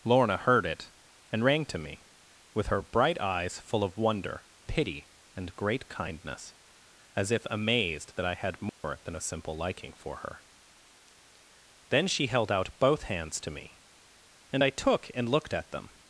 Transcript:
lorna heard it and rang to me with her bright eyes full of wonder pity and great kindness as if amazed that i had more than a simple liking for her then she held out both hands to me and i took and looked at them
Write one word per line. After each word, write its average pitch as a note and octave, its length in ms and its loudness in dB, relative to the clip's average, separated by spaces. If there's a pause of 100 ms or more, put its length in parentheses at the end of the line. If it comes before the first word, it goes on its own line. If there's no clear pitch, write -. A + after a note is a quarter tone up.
lorna A2+ 340 6
heard A#2+ 280 6
it - 260 -4 (400)
and A2+ 120 0
rang C#3+ 240 4
to - 100 -6
me D2+ 260 -10 (500)
with G#2 140 0
her G2+ 140 2
bright C#3 400 2
eyes F#2 380 -2
full - 240 0
of F#2 140 -4
wonder G#2+ 480 -2 (220)
pity - 400 -4 (280)
and F2+ 200 -8
great G#2+ 340 -2
kindness - 640 -8 (640)
as G2+ 140 0
if A2+ 180 0
amazed G#2+ 640 0
that F2+ 100 -4
i F2+ 100 0
had F#2+ 260 -6
more D#2 420 -8
than E2+ 120 -8
a E2+ 60 -8
simple D#2+ 360 -8
liking D#2+ 360 -6
for - 240 -12
her - 260 -12 (1500)
then D#3+ 180 4
she - 200 0
held A2+ 240 2
out F#2+ 280 -2
both C#3+ 240 4
hands E2 380 -6
to E2 100 -8
me D2 280 -14 (760)
and C3+ 100 2
i C3+ 100 6
took - 440 0
and A#2+ 140 -2
looked C#3 260 0
at D#2+ 180 -6
them G1+ 180 -12 (200)